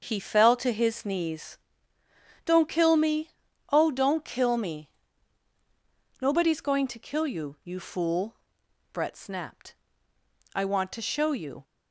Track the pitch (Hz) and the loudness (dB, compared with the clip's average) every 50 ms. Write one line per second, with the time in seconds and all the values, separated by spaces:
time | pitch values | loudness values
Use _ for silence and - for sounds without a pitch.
0 | - - 220 202 - - - 214 220 233 247 240 - 254 214 208 233 226 214 - | -6 -6 -8 -8 -6 0 4 6 6 6 6 4 0 -4 0 0 0 0 -2 -4
1 | - 208 196 185 170 165 160 156 - - - _ _ _ _ _ _ _ _ _ | -8 -6 -4 -4 -4 -4 -6 -8 -10 -18 -20 _ _ _ _ _ _ _ _ _
2 | _ _ _ _ _ _ - _ _ - 330 330 311 311 - 320 330 320 330 311 | _ _ _ _ _ _ -20 _ _ 4 4 4 4 4 2 4 4 6 6 4
3 | 302 311 302 302 320 _ _ _ _ _ _ _ _ - - 302 320 320 262 254 | 4 2 0 -2 -4 _ _ _ _ _ _ _ _ 2 4 4 4 4 2 2
4 | 262 269 311 320 - - - 240 254 240 240 240 220 175 156 151 151 _ _ _ | 2 2 2 0 -4 -6 -2 0 2 2 2 0 -2 -4 -4 -6 -10 _ _ _
5 | _ _ _ _ _ _ _ _ _ _ _ _ _ _ _ _ _ _ _ _ | _ _ _ _ _ _ _ _ _ _ _ _ _ _ _ _ _ _ _ _
6 | _ _ _ _ 254 269 277 339 339 330 320 - - 285 277 277 277 247 - 220 | _ _ _ _ -2 0 2 2 2 2 0 0 -2 -2 0 0 0 -4 -6 -12
7 | - - - 311 320 294 220 165 151 143 147 _ _ 175 180 185 - - - 185 | -12 -6 -4 -4 -2 -2 -4 -6 -6 -8 -10 _ _ -10 -10 -10 -10 -8 -4 -2
8 | 170 165 170 175 196 226 _ _ _ _ _ _ _ _ _ _ _ _ - 175 | -2 0 0 -2 -2 -4 _ _ _ _ _ _ _ _ _ _ _ _ -6 -6
9 | 160 123 _ - - - 196 185 160 117 - _ - - - _ _ _ _ _ | -6 -6 _ -12 -14 -10 -8 -8 -8 -10 -14 _ -20 -20 -20 _ _ _ _ _
10 | _ _ _ _ _ _ _ _ _ _ _ 190 196 196 196 190 185 185 - 233 | _ _ _ _ _ _ _ _ _ _ _ -4 -2 0 0 0 -2 -2 -6 -8
11 | 214 - - 294 302 311 294 220 160 143 - - - _ _ _ _ _ | -8 -6 -2 -2 0 -2 -2 -4 -6 -8 -10 -12 -16 _ _ _ _ _